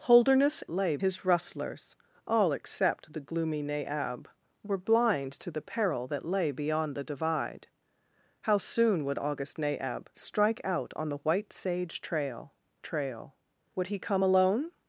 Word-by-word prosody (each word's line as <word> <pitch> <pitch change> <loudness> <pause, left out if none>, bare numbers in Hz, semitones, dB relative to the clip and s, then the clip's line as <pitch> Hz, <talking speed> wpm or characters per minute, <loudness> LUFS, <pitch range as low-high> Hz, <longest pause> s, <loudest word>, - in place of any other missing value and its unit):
Holderness 265 +5 +7
lay 175 -3 +1
his 190 -1 0
rustlers, 175 -2 -1 0.3
all 210 -8 +4
except 150 +2 -1
the 155 - -4
gloomy 155 0 -2
Naab, 145 -3 -3 0.3
were 200 -2 -1
blind 215 - +3
to 160 - -8
the 155 -2 -5
peril 180 - -1
that 145 +2 -4
lay 175 -3 +1
beyond 150 +1 -1
the 140 - -2
divide. 155 +2 -2 0.8
How 210 -1 +4
soon 210 -5 +2
would 140 - -1
August 145 0 -3
Naab 145 -4 -2
strike 215 +2 +1
out 190 -2 -2
on 155 -1 -3
the 145 - -3
White 165 +9 0
Sage 180 -2 -3
trail 140 -4 -4 0.3
trail? 135 -4 -5 0.4
Would 185 0 -2
he 205 -1 -2
come 195 0 +1
alone? 190 - +4
165 Hz, 145 wpm, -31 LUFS, 145-195 Hz, 0.8 s, Holderness